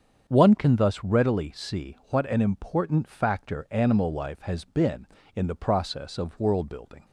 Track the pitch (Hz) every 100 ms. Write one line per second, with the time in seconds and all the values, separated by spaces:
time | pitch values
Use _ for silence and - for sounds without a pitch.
0 | _ _ _ 127 190 214 147 117 104 -
1 | 95 117 127 104 76 - - 95 67 -
2 | _ 131 135 113 107 95 - 165 170 156
3 | - - 117 98 - 73 - 107 120 107
4 | 87 76 71 78 - 87 - 147 151 64
5 | - - _ - 87 - - 101 87 73
6 | 71 - 87 - 107 98 78 65 57 78
7 | _